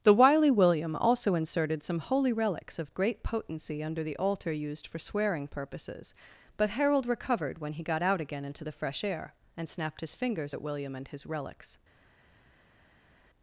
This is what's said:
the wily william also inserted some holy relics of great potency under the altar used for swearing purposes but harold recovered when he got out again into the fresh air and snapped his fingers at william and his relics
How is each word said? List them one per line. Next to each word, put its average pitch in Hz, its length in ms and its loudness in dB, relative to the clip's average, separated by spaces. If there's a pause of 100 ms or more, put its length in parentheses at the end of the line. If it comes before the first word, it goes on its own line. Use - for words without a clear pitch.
the 208 120 10
wily 285 340 8
william 175 460 6
also 226 400 4
inserted 160 480 0
some 170 160 -2
holy 262 340 2
relics 214 460 -2
of 156 160 -8
great 214 260 -2
potency 156 640 -4
under 160 200 -4
the 156 140 -4
altar 190 340 -2
used 151 360 -6
for - 100 -12
swearing 185 500 -2
purposes - 680 -10 (420)
but 214 140 2
harold 277 340 2
recovered 180 540 -2
when 151 140 -6
he 156 100 -8
got 160 180 -2
out 185 180 2
again 143 240 -6
into 143 200 -10
the 151 80 -6
fresh 147 320 -4
air 185 320 -6 (200)
and 165 140 -6
snapped 156 320 -6
his 160 140 -6
fingers 165 400 -4
at 139 80 -8
william 143 340 -6
and 131 140 -10
his - 160 -12
relics - 540 -8 (1600)